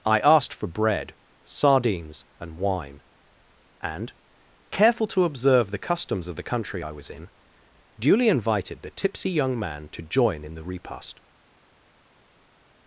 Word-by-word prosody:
I 110 0 +5
asked 150 +2 +6
for 105 - -6
bread, 110 +4 -1 0.3
sardines, 105 - +2
and 85 -1 -11
wine, 85 -8 -3 0.8
and, - - -6 0.6
careful 220 +1 +4
to 185 -2 +2
observe 130 - +3
the 105 - -3
customs 170 - -3
of 90 - -7
the - - -8
country 105 -7 -4
I 75 -1 -7
was 75 -1 -9
in, - - -14 0.7
duly 205 - +4
invited 110 - 0
the - - -11
tipsy 195 -1 -2
young 135 -7 0
man 75 -8 -6
to - - -9
join 90 - +1
in 75 +1 -11
the 80 0 -12
repast. 90 0 -10
110 Hz, 140 wpm, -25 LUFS, 85-140 Hz, 0.8 s, asked